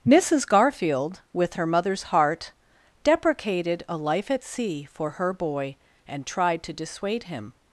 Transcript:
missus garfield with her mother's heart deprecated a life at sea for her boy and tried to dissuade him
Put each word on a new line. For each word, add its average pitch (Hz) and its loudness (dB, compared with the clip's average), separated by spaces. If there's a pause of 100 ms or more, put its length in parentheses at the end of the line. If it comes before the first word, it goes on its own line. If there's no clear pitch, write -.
missus 294 6
garfield 185 2 (100)
with 175 0
her 170 -2
mother's 175 0
heart 160 2 (500)
deprecated 190 0
a 170 -4
life 156 -2
at 269 -2
sea 165 -6
for 151 -6
her 185 -2
boy 143 -4 (320)
and 139 -10
tried 175 0
to 170 -10
dissuade 196 -6
him 131 -12 (200)